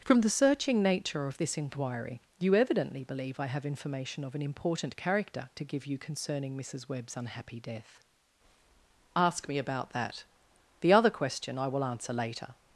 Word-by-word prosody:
"From 260 Hz, -3 st, +8 dB
the 220 Hz, -1 st, +4 dB
searching 275 Hz, -2 st, +5 dB
nature 185 Hz, -6 st, +2 dB
of 135 Hz, -, -7 dB
this 165 Hz, 0 st, -1 dB
inquiry, 125 Hz, -5 st, -5 dB, 0.2 s
you 190 Hz, +2 st, +5 dB
evidently 205 Hz, -, +3 dB
believe 130 Hz, +1 st, -7 dB
I 140 Hz, -, -1 dB
have 145 Hz, +2 st, -4 dB
information 140 Hz, 0 st, -6 dB
of 130 Hz, -, -8 dB
an 150 Hz, -, -4 dB
important 165 Hz, +4 st, -3 dB
character 185 Hz, -8 st, -1 dB
to -, -, -8 dB
give 140 Hz, -2 st, -6 dB
you 140 Hz, -1 st, -4 dB
concerning 140 Hz, -2 st, -5 dB
Missus 135 Hz, -1 st, -9 dB
Webb's 125 Hz, -3 st, -7 dB
unhappy 120 Hz, -1 st, -9 dB
death. 115 Hz, -1 st, -12 dB, 1.1 s
Ask 175 Hz, 0 st, +3 dB
me 140 Hz, -1 st, -1 dB
about 135 Hz, -2 st, -4 dB
that; -, -, -4 dB, 0.6 s
the 170 Hz, -, +6 dB
other 220 Hz, +2 st, +10 dB
question 140 Hz, -7 st, -3 dB
I 135 Hz, -, 0 dB
will 135 Hz, 0 st, 0 dB
answer 125 Hz, 0 st, -5 dB
later." 115 Hz, -1 st, -5 dB
140 Hz, 170 wpm, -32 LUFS, 130-175 Hz, 1.1 s, other